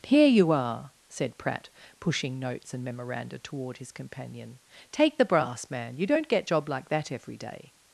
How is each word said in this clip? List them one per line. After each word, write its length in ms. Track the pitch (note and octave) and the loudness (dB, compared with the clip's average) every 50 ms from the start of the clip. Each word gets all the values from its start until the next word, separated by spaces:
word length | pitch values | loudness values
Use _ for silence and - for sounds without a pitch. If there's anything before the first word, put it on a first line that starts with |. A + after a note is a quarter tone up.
| - | 4
"Here 240 | - C4 D4 D4+ | 6 8 8 8
you 240 | C#4+ B3 G#3+ F3+ D#3+ | 8 8 8 8 6
are!" 420 | D#3+ C#3 B2 A#2+ A2+ A#2+ C#3+ C#3 _ _ _ _ | 6 4 2 0 -2 -4 -8 -14 _ _ _ _
said 280 | - - D3 A#2+ - | -6 -4 -4 -4 -4
Pratt, 320 | - - C3+ B2 - - - _ - - - - _ | -4 -4 -4 -4 -4 -10 -14 _ -20 -20 -20 -20 _
pushing 400 | - E3+ C#3+ - - C3 C3 C3 | -2 -2 -2 0 -4 -4 -6 -4
notes 340 | C3 B2+ B2 - - - - | -6 -6 -6 -8 -10 -10 -10
and 100 | B2+ B2 | -8 -8
memoranda 540 | B2+ A#2+ B2 A#2+ B2 B2 A#2+ A#2 B2 - | -8 -8 -8 -8 -8 -6 -8 -8 -8 -12
toward 400 | B2+ - - D3+ C#3 B2+ B2+ B2 | -12 -12 -10 -8 -8 -8 -8 -10
his 140 | - B2+ - | -12 -14 -16
companion. 680 | - - B2+ B2+ - B2+ B2+ A#2+ A#2+ A#2+ A2+ A2+ B2 - _ _ - - - _ | -14 -14 -14 -12 -12 -12 -12 -12 -12 -14 -14 -16 -18 -20 _ _ -20 -20 -20 _
"Take 280 | - - D4+ D#4 D4 | 2 4 4 4 4
the 80 | - B3 | 2 2
brass, 460 | - F#3 D#3 C3+ B2 B2 - - _ | 4 4 2 2 0 -6 -10 -10 _
man! 260 | C#3 B2 A#2 A#2+ B2 | -8 -8 -8 -8 -4
you 100 | C#3 F#3+ | -4 0
don't 220 | G3 D4 D#4+ D#4 | 0 0 0 2
get 200 | - A#3 G3 - | 0 0 0 2
job 220 | - E3+ D#3 D3 | 2 0 0 0
like 220 | D3+ C#3 C3 C3+ - | -2 -6 -6 -4 -2
that 220 | D#3 D#3 D3 - | -2 -2 -2 -4
every 260 | C3+ A#2 - - A#2 | -10 -10 -10 -12 -12
day." 380 | A2 B2 A2+ - - - C3+ _ _ _ _ | -10 -10 -12 -12 -14 -18 -20 _ _ _ _